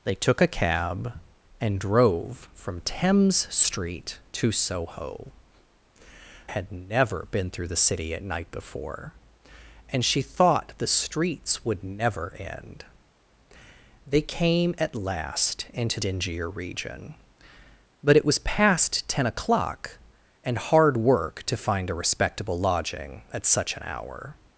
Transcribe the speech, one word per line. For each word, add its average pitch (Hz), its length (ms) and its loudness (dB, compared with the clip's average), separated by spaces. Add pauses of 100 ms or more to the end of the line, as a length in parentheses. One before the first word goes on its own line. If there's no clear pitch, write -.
They 98 120 -2
took - 260 2
a 180 60 6
cab, 90 640 -2 (460)
and 104 180 0
drove 104 760 2
from 90 260 -8
Thames 196 680 4
street - 680 -4 (140)
to - 200 2
Soho. - 840 -6 (1120)
Had 95 260 -6
never 95 580 -2
been 92 200 0
through 87 180 -6
the 87 80 -4
City 82 380 0
at - 80 -6
night 85 280 -6
before, - 640 -10 (760)
and 127 100 0
she 135 200 0
thought - 560 4
the 120 80 -2
streets - 800 -2
would 98 180 -2
never 98 540 -4
end. - 480 -12 (1200)
They 143 160 2
came 170 560 2
at - 180 -2
last 92 760 -4
into 117 260 -2
dingier 87 500 -2
region; - 680 -10 (880)
but 143 120 8
it 147 100 8
was 147 120 4
past - 680 2
ten 135 180 0
o'clock, - 720 -2 (460)
and 123 160 -2
hard 156 380 6
work 110 500 4
to 131 100 0
find 95 320 0
a 82 60 -2
respectable 90 640 0
lodging 80 640 -2 (100)
at - 140 -4
such - 280 0
an - 60 -12
hour. 67 540 -10 (220)